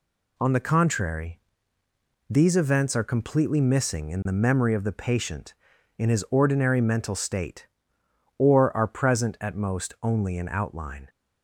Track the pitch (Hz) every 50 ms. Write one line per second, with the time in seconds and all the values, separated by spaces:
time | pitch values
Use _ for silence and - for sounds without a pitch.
0 | _ _ _ _ _ _ _ _ 120 131 131 123 - - 156 165 170 156 - -
1 | 98 80 82 80 82 82 82 _ _ _ _ _ _ _ _ _ _ _ _ _
2 | _ _ _ _ _ _ 107 139 160 185 170 185 160 135 139 139 139 135 - 120
3 | 110 - 123 117 - - - 151 156 117 151 151 139 127 131 139 127 - - 80
4 | 76 76 82 95 95 95 95 98 113 123 135 135 120 117 110 104 98 104 95 -
5 | - 123 120 117 - - 80 69 - - _ _ _ _ _ _ _ _ _ -
6 | 113 117 117 104 92 _ 131 131 143 143 139 139 135 127 131 127 117 110 113 113
7 | - - 98 - - - 110 95 85 - - - - _ _ _ _ _ _ _
8 | _ _ _ _ _ _ _ - 131 143 139 135 131 - - 110 110 104 - -
9 | - 131 127 113 120 110 98 _ - 107 80 98 104 98 95 90 - - - _
10 | - 113 113 110 101 92 90 87 87 - - 101 104 - - 80 78 71 69 71
11 | 67 - _ _ _ _ _ _